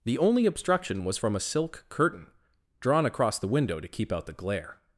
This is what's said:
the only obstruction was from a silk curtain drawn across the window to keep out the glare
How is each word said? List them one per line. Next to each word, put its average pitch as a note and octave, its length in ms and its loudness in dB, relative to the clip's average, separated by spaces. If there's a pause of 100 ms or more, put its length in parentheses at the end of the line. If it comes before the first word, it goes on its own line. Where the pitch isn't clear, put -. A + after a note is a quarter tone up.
the A#2 140 0
only A3+ 300 4
obstruction F3 580 0
was F#2+ 140 -2
from G#2 180 0
a F#2+ 60 -2
silk - 480 -4
curtain E3 420 0 (480)
drawn D3+ 260 2
across A#2 320 2
the G2 120 -4
window G#2+ 320 0
to D#2 80 -14
keep - 240 -4
out E2+ 140 -4
the D#2+ 60 -10
glare F#2 460 -6 (200)